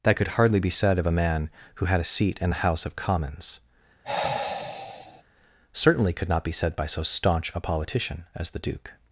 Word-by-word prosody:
That - - +5
could - - -1
hardly 115 -3 +3
be 95 -1 -1
said 95 +1 +4
of 90 - -1
a 85 - +1
man 85 -2 -1 0.3
who 95 - -4
had 95 0 +2
a 85 - -4
seat 100 +1 +5
in 90 - -1
the 90 +2 -2
House 85 -2 0
of - - -9
Commons; 85 -3 -4 2.1
certainly - - +4
could - - -7
not 85 0 -1
be 80 - -4
said 85 -1 -2
by 75 - -4
so 80 0 -3
staunch 85 +1 +4
a 85 - -5
politician 80 0 -4
as 85 -1 -3
the - - -10
Duke. - - -8
85 Hz, 200 wpm, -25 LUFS, 80-95 Hz, 2.1 s, That